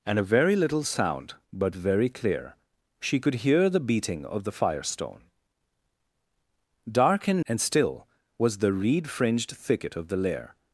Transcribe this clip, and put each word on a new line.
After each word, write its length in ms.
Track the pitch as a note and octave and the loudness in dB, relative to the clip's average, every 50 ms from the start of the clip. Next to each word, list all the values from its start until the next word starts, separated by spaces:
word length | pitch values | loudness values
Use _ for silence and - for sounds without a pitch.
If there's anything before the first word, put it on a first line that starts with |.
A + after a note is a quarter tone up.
| _ | _
And 140 | G#2 G#2 | 0 0
a 60 | G#2 G2+ | 0 2
very 320 | F#2 G#2+ B2 D#3 F#3 G#3 | 4 4 4 6 4 4
little 280 | G3+ E3+ D3 D3 D3+ C#3+ | 2 2 0 0 -2 -2
sound 520 | - - - G#2 E2+ D2 C2 - - - _ _ _ - | -2 -2 0 0 0 -2 -4 -8 -16 -20 _ _ _ -4
but 220 | F#2+ F#2+ F#2+ E2+ | -2 -2 -2 -2
very 340 | F#2 F2 G2 F#2+ G2+ A#2+ B2+ | -2 -2 0 2 2 0 0
clear 460 | - - A#2+ G#2 E2+ C2 B1+ B1 - _ _ _ _ _ _ _ _ _ | -2 -4 -2 -2 -2 -2 -4 -12 -18 _ _ _ _ _ _ _ _ _
she 200 | - - D3 C3+ | -4 -2 -2 0
could 240 | - D3 B2+ A#2 G#2+ | 0 0 -2 0 2
hear 240 | C#3 C#3+ E3+ F#3+ G3 | 2 4 4 4 2
the 100 | F3+ F#3 | 2 0
beating 460 | C#3 A2+ A#2 A2 - - F2 D2+ C#2 | 0 2 0 0 0 -2 -6 -6 -8
of 200 | - - G#2+ G2 | -6 -6 -4 -6
the 60 | G#2+ | -6
firestone. 760 | - - - F2+ D#2 C#2 - - - - E2 A1 G1+ - _ _ _ _ _ _ _ _ _ _ _ _ _ _ _ _ _ _ _ _ _ _ _ _ _ _ _ _ _ _ _ _ _ A2+ | -2 0 0 0 0 -2 -6 -8 -6 -6 -8 -8 -10 -16 _ _ _ _ _ _ _ _ _ _ _ _ _ _ _ _ _ _ _ _ _ _ _ _ _ _ _ _ _ _ _ _ _ 0
Dark 360 | A2 B2+ B2+ D3+ G3 G3 - | 4 4 4 6 4 2 0
and 180 | - F#3+ F#3 D#3+ | 0 0 0 0
and 140 | - A#2 G#2+ | 0 -2 -2
still 460 | - - - D#3+ B2+ D#2 B1+ - - _ _ _ _ _ _ | -2 2 2 2 2 2 -2 -8 -16 _ _ _ _ _ _
was 200 | - A2+ A#2 G#2 | 0 0 0 2
the 160 | G2+ A2 G2+ G2 | 2 2 2 2
reed 340 | F#2+ G2 A2 C#3+ F3 D#3 | 2 2 2 0 0 -2
fringed 440 | C#3+ - - C3 A2+ A2+ A#2 A#2 - | -6 -4 0 0 2 2 0 -2 -6
thicket 440 | - - - - B2 - - - - | -10 -12 -2 -2 -2 0 -2 -8 -8
of 120 | E2+ E2 | -8 -6
the 80 | D#2+ G2 | -4 -4
lair. 400 | F#2 F#2+ F#2 D#2+ B1 A#1 - - _ _ _ | -2 -2 -2 -2 -4 -10 -14 -20 _ _ _